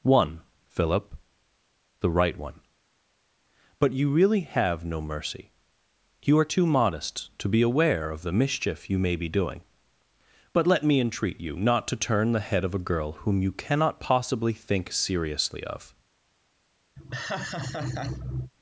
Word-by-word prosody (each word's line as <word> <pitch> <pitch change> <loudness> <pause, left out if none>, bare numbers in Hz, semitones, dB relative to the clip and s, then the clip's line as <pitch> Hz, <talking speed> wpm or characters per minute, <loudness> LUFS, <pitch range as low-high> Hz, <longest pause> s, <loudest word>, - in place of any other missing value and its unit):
"One, 80 - +4 0.3
Philip; 95 +5 -1 0.8
the - - +1
right 85 0 +2
one. - - -11 1.2
But - - +3
you 140 +2 +1
really 195 +7 +5
have 85 - -1
no 80 -1 -5
mercy. 75 -1 -7 0.7
You 150 +2 +6
are 155 - +5
too 175 +4 +2
modest 120 - 0
to - - -3
be 110 +3 +4
aware 120 - +3
of 80 +1 -8
the 90 - -4
mischief 130 +8 0
you 95 - +1
may 90 -2 +1
be 85 -1 -5
doing. 90 -1 -2 0.9
But 170 -1 +3
let 180 -5 +5
me 150 -2 +5
entreat 115 -5 -2
you 80 -4 -7
not 120 +4 +2
to - - -1
turn 110 +2 +1
the 115 - +2
head 100 -3 -1
of 95 - -2
a 100 - -1
girl 80 -4 -3
whom 100 +4 -1
you 95 0 0
cannot 150 - 0
possibly 125 -3 +1
think 100 -4 -3
seriously 80 -5 0
of." - - -11
100 Hz, 145 wpm, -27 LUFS, 85-130 Hz, 1.2 s, You